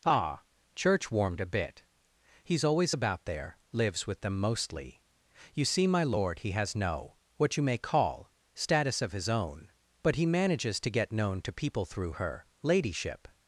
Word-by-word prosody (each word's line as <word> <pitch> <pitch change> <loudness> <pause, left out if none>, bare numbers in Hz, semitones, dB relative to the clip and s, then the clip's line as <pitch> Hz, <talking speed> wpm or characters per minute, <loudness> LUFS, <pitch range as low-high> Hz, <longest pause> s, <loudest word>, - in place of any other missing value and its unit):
"Ah!" - - +3 0.3
Church 190 -4 +3
warmed 100 -5 +1
a - - -1
bit. 90 - -3 0.6
"He's 170 -3 +1
always 155 +2 +4
about - - -1
there, - - -7
lives 110 -4 0
with 100 - -5
them 95 -2 -3
mostly. 100 - -2 0.5
You 145 - +1
see, 185 +7 +4
my 180 -2 +4
Lord, 105 - 0
he 105 - -4
has 105 -3 -1
no 90 -8 -3 0.2
what 150 +1 +2
you 150 - +2
may 125 -4 +2
call - - +1 0.2
status 150 -6 +2
of 115 -7 -2
his 100 +2 -3
own, 85 -10 -2 0.3
but - - +4
he 165 +1 +3
manages 165 - +2
to 125 - -1
get 110 0 0
known 100 -4 -1
to - - -5
people 135 -10 -3
through 90 -2 -6
her - - -5 0.2
Ladyship." 170 - 0
110 Hz, 175 wpm, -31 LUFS, 95-150 Hz, 0.6 s, always